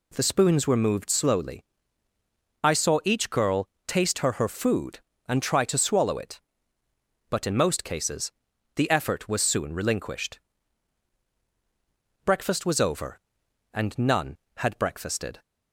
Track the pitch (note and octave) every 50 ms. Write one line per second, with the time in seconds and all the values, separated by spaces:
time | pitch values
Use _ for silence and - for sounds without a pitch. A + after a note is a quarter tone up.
0 | _ _ - - C3 - - - F#3+ F3+ E3 D3 - - C3 A#2 A2 G#2+ G#2 G2+
1 | - - - - - C#3+ A2+ F#2 D#2 C2 - - _ _ _ _ _ _ _ _
2 | _ _ _ _ _ _ _ _ _ _ _ _ - D3+ D#3 - - E3+ D#3 D3+
3 | - F#3 A3+ A3 - - - B2 A2 G2 F#2+ G2 F#2+ _ _ _ _ - - F#3
4 | F3+ - - - - C3 - - A#2 G#2 - - - B3+ A3 F#2 C#2+ B1+ - -
5 | _ _ _ _ _ - B2 C3 - - - C#3 B2 - - - - - G#3 G3
6 | D3 G2+ D2+ A#1+ - _ - - _ _ _ _ _ _ _ _ _ _ _ _
7 | _ _ _ _ _ _ - A2+ - G2+ G2 A#2+ D#3 F#3 E3 - - - F2 D#2+
8 | - - D2 - - - _ _ _ _ _ _ _ _ _ - D3+ - D#3+ D#3
9 | - - G2 - - - G#2+ G#2 - - - G#2 D2 D2 D#2+ F2+ G2 A#2 A2+ G2
10 | - - C2+ - - - - _ _ _ _ _ _ _ _ _ _ _ _ _
11 | _ _ _ _ _ _ _ _ _ _ _ _ _ _ _ _ _ _ _ _
12 | _ _ _ _ _ - F#3+ F#3 - - F#3 - - F3+ D#3 - A#2 F2 D2 -
13 | - C2 - _ _ _ _ _ _ _ _ _ _ _ - A2 A2 G2+ - -
14 | A#2+ C3 B2+ G2+ D#2 C2+ - _ _ _ _ - - B2 - _ G#2+ F2+ - -
15 | - E2+ - - - B1 A#1 - _ _ _ _ _ _